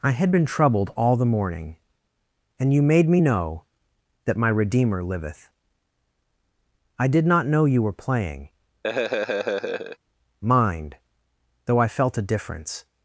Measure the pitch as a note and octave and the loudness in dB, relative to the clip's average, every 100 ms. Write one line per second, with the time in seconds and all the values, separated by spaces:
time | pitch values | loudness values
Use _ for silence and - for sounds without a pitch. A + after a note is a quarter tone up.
0 | C#3 B2 F#3 F3+ D3+ - D3+ G#2+ G2 - | -2 0 0 2 0 2 2 2 -2 -2
1 | A#2 B2 A#2+ A2 F#2+ E2 D#2+ D#2+ _ _ | 0 2 2 0 -2 -6 -10 -14 _ _
2 | _ _ _ _ _ _ C3 C#3+ D3 D#3+ | _ _ _ _ _ _ 2 4 4 4
3 | E3 F3 D#3 G#2 D#2+ E2 _ _ _ _ | 4 4 4 2 -2 -8 _ _ _ _
4 | _ _ - A2 A#2 G#2+ G#2 B2 B2 F#2 | _ _ -4 0 2 2 2 2 2 0
5 | F2+ F2+ D#2 - - _ _ _ _ _ | -4 -6 -8 -12 -20 _ _ _ _ _
6 | _ _ _ _ _ _ _ _ _ - | _ _ _ _ _ _ _ _ _ -4
7 | B2+ D#3 E3 F3 C3 D3+ D3+ B2+ G#2+ F#2+ | 0 2 4 2 2 2 4 2 0 -4
8 | - B2+ F2+ C#2 C#2 _ _ _ G#2+ A#2+ | -4 -2 -4 -8 -16 _ _ _ -6 -4
9 | A2+ A2+ G#2 G#2 A2 G2 B2+ A2+ F#2+ - | -2 -2 -2 -2 -2 -4 -4 -8 -10 -16
10 | _ _ _ _ G#2+ B2+ A2 E2 D2+ - | _ _ _ _ 0 2 2 -2 -10 -16
11 | _ _ _ _ _ _ - A#2+ A2+ - | _ _ _ _ _ _ -2 0 0 0
12 | B2+ A#2 G2 G#2+ - D#2+ D#2+ - _ _ | -2 -2 -4 -4 -6 -14 -12 -16 _ _